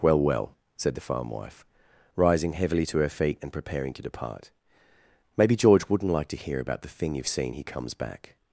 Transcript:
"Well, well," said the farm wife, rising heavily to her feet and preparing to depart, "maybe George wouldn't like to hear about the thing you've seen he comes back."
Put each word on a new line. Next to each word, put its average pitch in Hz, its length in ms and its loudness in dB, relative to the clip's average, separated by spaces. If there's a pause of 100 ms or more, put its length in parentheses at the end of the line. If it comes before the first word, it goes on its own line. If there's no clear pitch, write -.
"Well, 80 180 4
well," 69 360 -2 (220)
said 65 200 -2
the - 60 -12
farm 62 280 -6
wife, 53 360 -12 (500)
rising 85 380 2
heavily 85 340 0
to 80 120 -2
her 76 100 2
feet 76 320 -2
and 71 100 -10
preparing 69 420 -6
to - 80 -14
depart, 55 500 -12 (840)
"maybe 110 180 6
George 104 340 8
wouldn't 98 220 0
like 76 180 0
to - 80 -8
hear 69 220 -6
about 64 220 -6
the - 80 -16
thing 80 260 -4
you've 67 120 -6
seen 64 260 -4
he 67 100 -12
comes 62 300 -10
back." - 420 -10 (180)